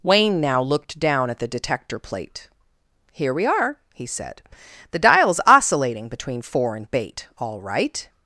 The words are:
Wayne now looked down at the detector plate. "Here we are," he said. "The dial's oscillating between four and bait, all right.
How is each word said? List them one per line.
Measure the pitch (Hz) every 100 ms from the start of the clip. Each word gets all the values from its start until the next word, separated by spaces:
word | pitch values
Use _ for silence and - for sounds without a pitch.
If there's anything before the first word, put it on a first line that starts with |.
Wayne | 185 202 214 180
now | 147 127
looked | 131 147 - 156
down | 156 139 123
at | 117
the | 117
detector | 123 - 131 - 110
plate. | - 98 - - - _ _ _ _ _ _
"Here | - 139
we | 139
are," | 233 415 262 294 _
he | -
said. | 120 - 62 - _ - - - -
"The | 170
dial's | 220 240 277 170
oscillating | - 269 - 156 131 110 113
between | - - 120
four | - 143 120
and | 110 107
bait, | 127 101 - - _
all | 117 107
right. | 98 107 277 - - _